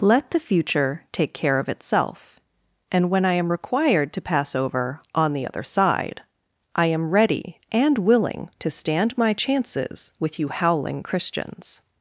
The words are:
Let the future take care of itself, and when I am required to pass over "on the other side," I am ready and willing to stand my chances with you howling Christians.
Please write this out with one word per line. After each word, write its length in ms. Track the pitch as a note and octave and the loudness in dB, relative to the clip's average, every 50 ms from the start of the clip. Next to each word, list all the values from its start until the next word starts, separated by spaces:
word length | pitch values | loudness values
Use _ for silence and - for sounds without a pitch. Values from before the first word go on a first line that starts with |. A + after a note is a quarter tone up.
| G3 | 6
Let 280 | G3+ A3+ C#4 - _ | 6 4 4 2 _
the 80 | - D#4+ | -4 -4
future 640 | - - G3 E3+ D#3 - - D3+ C#3 C3 C#3+ E3 _ _ | 0 2 2 2 2 2 0 0 0 0 -2 -6 _ _
take 200 | - - D#3+ - | -2 -2 -2 -2
care 280 | - - - C#3+ C3+ C3+ | -2 -2 0 2 2 2
of 100 | C3+ - | 0 -2
itself, 720 | - _ - - A3+ F3+ - G#1 - - - - _ _ _ _ _ _ _ _ _ _ _ _ | -6 _ -4 0 0 0 0 0 -6 -16 -20 -20 _ _ _ _ _ _ _ _ _ _ _ _
and 200 | - F3+ F3+ F3 | 0 0 2 2
when 120 | F#3+ F#3+ F#3 | 2 2 2
I 100 | F#3 F3 | 2 2
am 200 | F3+ E3+ E3+ | 0 0 0
required 640 | E3+ E3+ - - B3 C#4 D#4+ D#4 G#3+ D#3 C#3+ C#3 - | -2 -4 -2 -2 -2 2 2 4 4 2 2 0 -4
to 80 | - | -8
pass 340 | - - F3 C#3+ C#3+ - - | -4 0 0 0 0 0 -2
over 460 | C3 C3+ C3 - B2+ B2 B2 C#3+ D#3 _ _ - | -2 -2 -2 -2 -2 -2 -4 -6 -10 _ _ -2
"on 200 | E3 D#3+ D3+ D3 | 0 0 0 0
the 120 | C#3 C3 | -4 -6
other 200 | - - - - | -6 -6 -8 -10
side," 560 | - - G3 G3 F3+ A2+ - - - - - - _ _ _ _ _ _ _ _ _ _ | -2 0 2 2 4 2 0 -2 -6 -10 -14 -18 _ _ _ _ _ _ _ _ _ _
I 140 | - E3+ | 0 2
am 240 | E3 D#3+ D#3+ E3 D#3 | 2 2 0 -2 2
ready 480 | E3+ G3+ A3+ G#3+ D#3 - - - - _ _ _ | 4 4 4 4 2 -2 -4 -12 -16 _ _ _
and 300 | - A3+ C4+ D4+ D4 A#3 | 0 2 4 4 2 2
willing 500 | F3 G3+ A#3+ A#3 F#3+ A#2+ - - - - _ _ | 4 4 4 4 4 0 -4 -6 -10 -12 _ _
to 100 | - D#3+ | -6 -6
stand 460 | - - - D#3+ D#3 E3 G#3 A#3 - | -6 -2 -4 -2 0 0 0 0 0
my 160 | - A#3 A3 G#3 | 2 2 2 2
chances 800 | G#3+ - - C4+ C#4 A#3+ - - C#3 - - - - - - _ _ | 0 0 0 0 0 -2 -2 -4 -4 -4 -4 -8 -12 -14 -16 _ _
with 180 | D#3+ D#3 - | -4 -4 -2
you 120 | - D#3 C#3 | -4 -4 -4
howling 520 | - - F3+ E3+ E3+ D3+ C3+ - C#3 C#3+ | -2 0 2 2 2 2 -2 -4 -6 -8
Christians. 800 | - - - F3+ - - - - - - - - - - - - _ _ _ _ | -6 -4 -2 -2 -2 -2 -4 -6 -8 -8 -12 -14 -16 -18 -18 -18 _ _ _ _